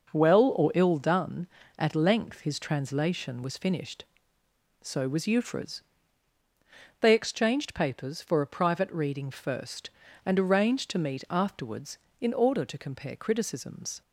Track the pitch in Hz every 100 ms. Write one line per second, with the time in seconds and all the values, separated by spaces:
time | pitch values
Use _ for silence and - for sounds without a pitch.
0 | _ 156 160 196 262 - 151 170 180 156
1 | 156 185 156 135 175 - - - - 156
2 | 165 226 - - 156 143 - 147 135 139
3 | 160 180 - 123 127 - 190 170 - -
4 | - _ _ _ _ _ _ _ - 147
5 | 131 151 208 233 - - - - _ _
6 | _ _ _ _ _ _ _ - - _
7 | 226 220 - - 226 277 - - 151 123
8 | 135 156 - 160 143 - 175 170 190 170
9 | 143 139 139 - - 120 117 - - _
10 | - - - 190 190 190 220 262 - 185
11 | 147 135 - 175 196 - 120 110 143 -
12 | _ _ 233 240 247 247 127 - - 135
13 | 135 120 - 226 - 131 - - - -
14 | _